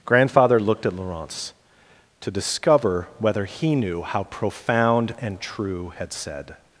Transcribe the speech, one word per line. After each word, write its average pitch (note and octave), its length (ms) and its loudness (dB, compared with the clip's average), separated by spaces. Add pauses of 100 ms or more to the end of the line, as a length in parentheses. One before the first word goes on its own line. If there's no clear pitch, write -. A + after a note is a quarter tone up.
Grandfather B2 560 4
looked G#2 260 0
at F#2+ 100 0
Laurence, F2+ 580 -10 (680)
to - 100 -6
discover G2 760 2 (100)
whether G#2+ 280 0
he D#3 300 -2
knew F2+ 280 -2
how G2+ 220 -4
profound A#2 960 0
and G2+ 200 -8
true F2+ 580 -8
had F2 160 -10
said. - 420 -12 (240)